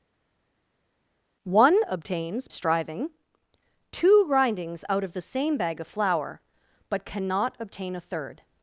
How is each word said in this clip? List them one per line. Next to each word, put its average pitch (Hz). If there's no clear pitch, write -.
One 240
obtains, 175
striving, 165
two 403
grindings 208
out 196
of 175
the 185
same 285
bag 165
of 160
flour, 165
but 196
cannot 196
obtain 190
a 175
third. 156